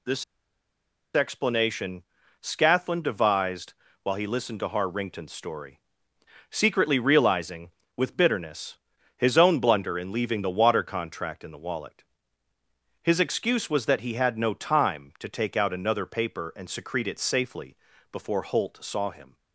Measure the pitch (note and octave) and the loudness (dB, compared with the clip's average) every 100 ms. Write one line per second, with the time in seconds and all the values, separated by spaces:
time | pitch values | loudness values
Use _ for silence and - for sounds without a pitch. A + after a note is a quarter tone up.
0 | - C3 - _ _ _ _ _ _ _ | -4 -4 -6 _ _ _ _ _ _ _
1 | _ D3+ C3+ - C3 A#2 A2+ - F#2+ F2+ | _ 0 0 -2 0 2 0 0 -6 -8
2 | _ _ _ _ - - D#3 F3 - E3+ | _ _ _ _ -12 2 4 4 2 -2
3 | D3 G#2 G#2+ G2 F#2 F2+ - _ _ _ | -2 4 4 4 0 -4 -12 _ _ _
4 | G2 G2 G#2 A#2+ - G#2+ G2 G#2+ F#2+ F#2 | -4 -4 -2 -4 -4 -6 -4 -2 -2 -2
5 | G2 F2 D#2 - F2+ D#2 C#2 C#2 _ _ | -6 -8 -12 -12 -10 -10 -12 _ _ _
6 | _ _ _ - _ - G#3+ F#3+ D#3 C3+ | _ _ _ -20 _ 0 2 2 2 2
7 | B2 D3+ A#2 F2+ E2+ E2+ E2+ _ _ - | 6 6 6 2 -2 -12 -14 _ _ -4
8 | B2+ - F3 G2+ E2 D2+ - - _ _ | -4 2 2 2 -4 -12 -14 -16 _ _
9 | _ _ B2+ B2 F3+ D#3 B2+ G#2 F#2+ F2 | _ _ 4 6 6 6 4 2 0 -6
10 | F#2 A2 A#2+ A2 F#2+ F#2 A#2 A#2 F#2 F#2+ | -4 -4 -2 -2 -2 4 4 4 -2 -8
11 | E2 - E2+ D#2+ E2 D2+ E2+ E2 D2 _ | -8 -8 -8 -8 -14 -12 -8 -8 -10 _
12 | _ _ _ _ _ _ _ _ _ _ | _ _ _ _ _ _ _ _ _ _
13 | - E3 F3 - A3+ A#3+ - D3 C3 C3 | 0 2 0 -2 -2 -2 0 0 2 0
14 | A#2+ A#2 B2+ A2 A#2 G2 - D3+ A#2 D2+ | 0 0 0 2 -2 -2 0 2 2 -2
15 | C#2+ _ G#2+ - A2 A2 G2+ F#2 G2+ G#2 | -14 _ -10 -4 -2 0 0 0 -2 -2
16 | F#2 - A#2 - E2 - F#2 - - C3 | -4 -4 -4 -6 -10 -10 -10 -10 -6 -4
17 | G#2 E2 - C3 B2+ - C2+ _ _ _ | -4 -4 -2 -2 -4 -8 -14 _ _ _
18 | _ - - G2+ F2+ A#2+ F#2+ - - G#2 | _ -12 -4 -4 0 -2 -2 -8 -8 -4
19 | G2+ D2+ C2+ _ _ | -4 -8 -20 _ _